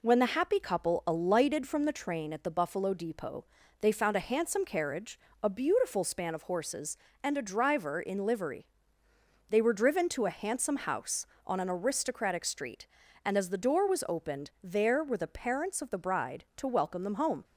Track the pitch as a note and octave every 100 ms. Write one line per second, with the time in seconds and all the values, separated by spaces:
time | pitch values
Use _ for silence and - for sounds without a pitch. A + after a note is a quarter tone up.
0 | A3+ A#3+ B3 D#4 F4+ G4+ - F3 E3+ E3+
1 | - E3 F3 G#3+ C#4 D4+ C4 D4+ D4 -
2 | - E3 D#3 D#3 F3 D#3+ F3 G3 G3 F#3
3 | E3+ - - - - _ - _ G#3+ G#3
4 | G#3+ G#3 - C4 E4+ G4+ F#4+ F3 D3 D3+
5 | A3 - _ _ G#3+ G3 C4+ A4+ B4+ G3+
6 | F3 - E3+ D#3+ - F3+ - - D3+ -
7 | _ _ C#4 C#4+ G#3 G3 C4+ D4 D3+ D#3+
8 | - G3 G3 A#3 E3 - - _ _ _
9 | _ _ _ _ _ G#3+ A3+ G3 B3 F4
10 | F4 - G3 - G#3 B3 - C#4 - A#2
11 | - - - _ - F#3 F#3 F3+ A3 C#4
12 | - - G3+ F3 - - B2+ - - _
13 | - - - G3+ F3+ F#3+ B3 D#4+ G4+ F#4
14 | - E3 - C#3 D3 _ F#3 G3 A3 C4
15 | D4+ G#3+ D#3+ - A#3+ C4 F#4 - C#4+ F#3+
16 | F#3 F#3 B2+ D3 - - C4+ A#3 D3+ F3
17 | G3 G#3 D#4 D#3+ -